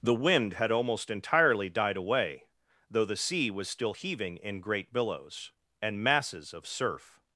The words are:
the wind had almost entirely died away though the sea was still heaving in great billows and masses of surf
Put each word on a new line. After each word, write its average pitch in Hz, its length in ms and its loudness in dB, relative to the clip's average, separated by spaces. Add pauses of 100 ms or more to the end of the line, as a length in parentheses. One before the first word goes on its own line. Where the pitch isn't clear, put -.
the 120 120 6
wind 123 380 4
had 113 180 0
almost 117 380 0
entirely 110 600 2
died 101 280 0
away 92 480 -2 (440)
though 110 160 2
the 101 100 -2
sea 143 360 -2
was 98 180 -6
still 110 240 -2
heaving 104 460 -6
in 98 240 -8
great 101 320 -4
billows 87 600 -4 (280)
and 104 220 -2
masses 135 500 0
of 85 140 -12
surf - 540 -4 (160)